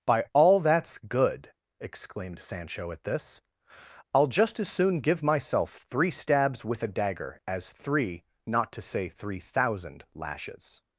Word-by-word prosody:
"By - - +4
all 175 +7 +9
that's 160 -1 +2
good," 125 +4 0 0.3
exclaimed 90 -2 -9
Sancho 85 -1 -7
at 85 - -12
this, - - -4 0.8
"I'll 140 +2 +8
just 215 - +2
as 210 - -1
soon 180 -1 +2
give 160 +4 +1
myself 150 0 0
three 150 +8 +2
stabs 140 -7 +1
with 115 0 -3
a 115 - -1
dagger 100 -2 -4
as 95 0 -5
three, 130 - -2 0.2
not - - 0
to - - -9
say - - -4
three 100 -3 -8
thousand, 95 -4 -2
lashes. - - -9
130 Hz, 145 wpm, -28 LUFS, 95-155 Hz, 0.8 s, all